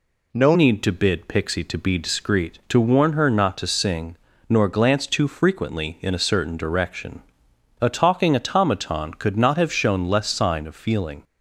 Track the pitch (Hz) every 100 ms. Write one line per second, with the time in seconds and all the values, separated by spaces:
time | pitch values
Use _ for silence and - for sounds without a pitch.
0 | _ _ _ 117 139 170 143 104 - 90
1 | 98 85 - 107 - - 80 87 95 90
2 | - - - 101 82 - _ 123 113 127
3 | 156 151 147 107 98 - 90 - 104 82
4 | 82 85 _ _ _ 113 101 104 120 139
5 | - - 147 - 180 190 67 78 78 82
6 | 92 87 - 101 78 85 80 87 85 -
7 | - - _ _ _ _ _ _ 123 -
8 | 170 180 175 131 - 190 180 101 - 80
9 | 78 - 107 101 123 151 165 - 117 95
10 | 90 101 - - 104 80 78 - - 110
11 | 82 73 _ _